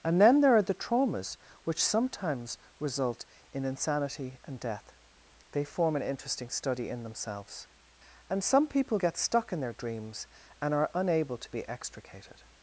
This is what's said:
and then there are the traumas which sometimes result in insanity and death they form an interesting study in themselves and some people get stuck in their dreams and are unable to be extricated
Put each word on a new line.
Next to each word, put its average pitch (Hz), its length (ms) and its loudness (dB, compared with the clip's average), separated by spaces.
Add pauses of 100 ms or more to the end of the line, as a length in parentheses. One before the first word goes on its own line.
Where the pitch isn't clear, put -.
and 170 160 4
then 254 220 10
there 269 140 8
are 214 80 8
the 190 120 0
traumas 220 640 -2 (260)
which - 200 -2
sometimes 180 720 -2 (220)
result 131 460 -2 (260)
in 139 140 -4
insanity 135 800 -4
and 131 140 -10
death 107 340 -6 (580)
they 143 120 0
form 160 320 0
an 143 60 0
interesting 123 480 -6
study 127 400 -4
in 117 140 -6
themselves 110 640 -10 (600)
and 196 140 -2
some 294 240 4
people 262 300 0
get 175 220 0
stuck - 360 0
in 160 80 -2
their 120 120 -2
dreams 110 540 -8 (340)
and 147 140 0
are 147 200 2
unable 160 420 0
to - 140 -14
be - 160 -6
extricated - 760 -12 (200)